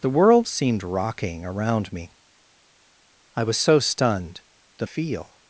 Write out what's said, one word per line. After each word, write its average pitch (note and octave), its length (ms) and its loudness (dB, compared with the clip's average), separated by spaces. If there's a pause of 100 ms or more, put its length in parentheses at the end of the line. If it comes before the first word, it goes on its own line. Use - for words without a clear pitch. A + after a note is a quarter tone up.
The C3+ 80 0
world G#3+ 380 6
seemed A#2 360 -2
rocking F2+ 600 -4
around G#2 480 -2
me. E2+ 180 -12 (1200)
I A#2+ 80 -2
was A2+ 120 -2
so D#3 220 4
stunned G2 640 -2 (380)
that A2 100 -4
feel! B2+ 540 -8 (120)